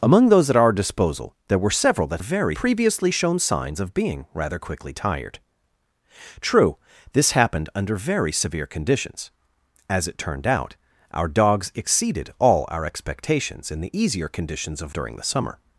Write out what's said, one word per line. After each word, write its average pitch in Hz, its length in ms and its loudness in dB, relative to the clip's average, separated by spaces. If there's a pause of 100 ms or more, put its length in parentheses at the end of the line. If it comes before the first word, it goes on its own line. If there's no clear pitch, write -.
Among 202 260 6
those 180 200 6
at 131 60 2
our 117 160 8
disposal 92 640 -2 (120)
there 98 120 4
were 101 100 2
several 104 380 2
that 78 140 -4
very 156 380 -2
previously 220 580 2
shown 175 260 0
signs 127 420 -2
of 95 140 -6
being 107 400 -4
rather 82 240 -4
quickly - 340 -10
tired. 71 460 -6 (1000)
True, 127 380 4 (340)
this 147 200 2
happened 101 440 0
under 101 180 -2
very 110 380 -2
severe 78 340 -4
conditions. - 640 -4 (580)
As 92 200 0
it - 100 -12
turned 73 300 -6
out, 113 280 -2 (360)
our 82 160 -2
dogs 104 480 2
exceeded - 640 -4
all 95 280 4
our 80 160 -6
expectations - 840 -4
in 78 100 -6
the 87 160 -8
easier 117 320 -2
conditions 78 540 -6
of 73 140 -10
during 58 240 -6
the - 60 -14
summer. - 360 -4 (180)